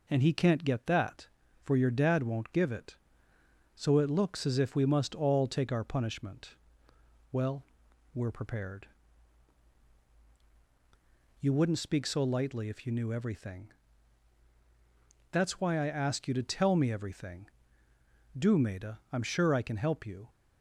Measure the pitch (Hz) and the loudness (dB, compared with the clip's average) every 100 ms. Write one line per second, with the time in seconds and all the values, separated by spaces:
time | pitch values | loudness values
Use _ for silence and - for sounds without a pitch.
0 | _ 143 147 156 175 156 139 123 - 170 | _ 4 4 4 4 4 0 -2 2 0
1 | 113 - - _ _ _ - 131 127 120 | 0 -6 -20 _ _ _ 0 2 2 2
2 | 147 170 117 113 113 165 175 113 - - | 2 2 0 -4 -2 0 0 -2 -10 -20
3 | _ _ _ _ _ _ _ - - 143 | _ _ _ _ _ _ _ -6 2 4
4 | 143 156 196 - 147 127 135 147 135 147 | 4 0 0 -2 -2 0 0 2 2 2
5 | 131 - 147 139 131 - 127 120 107 139 | 0 -2 2 2 2 -2 -2 -4 -2 -2
6 | 113 - 104 107 - - _ _ - _ | -2 -6 -12 -14 -20 -20 _ _ -20 _
7 | _ _ _ 127 131 135 - _ _ _ | _ _ _ -2 -2 -4 -12 _ _ _
8 | _ 123 120 - 107 113 95 98 - _ | _ -4 -4 -4 -6 -6 -6 -12 -18 _
9 | _ _ _ _ _ _ _ _ _ _ | _ _ _ _ _ _ _ _ _ _
10 | _ - - _ _ _ _ _ _ _ | _ -20 -20 _ _ _ _ _ _ _
11 | _ _ _ _ 139 139 165 160 - 151 | _ _ _ _ 0 2 2 0 -2 -2
12 | - 151 131 127 139 127 107 107 123 117 | -2 -2 0 0 -2 -4 -6 -8 -4 -2
13 | 113 117 120 101 104 92 104 _ _ _ | -2 -4 -6 -8 -10 -14 -18 _ _ _
14 | _ _ _ _ _ _ _ _ _ _ | _ _ _ _ _ _ _ _ _ _
15 | _ _ _ 170 185 - 185 160 147 147 | _ _ _ 0 0 0 0 0 0 0
16 | 139 - - 127 127 - 196 180 127 107 | -2 -2 -2 -4 -4 0 2 4 2 -2
17 | 101 - 98 87 104 _ _ _ _ _ | -8 -10 -14 -14 -18 _ _ _ _ _
18 | _ _ _ 131 180 196 113 95 107 110 | _ _ _ 0 4 4 4 -2 -10 -14
19 | _ 123 110 - 170 135 - 110 147 156 | _ -6 -2 2 4 2 0 -2 -2 -2
20 | 110 92 107 _ _ _ | -8 -12 -16 _ _ _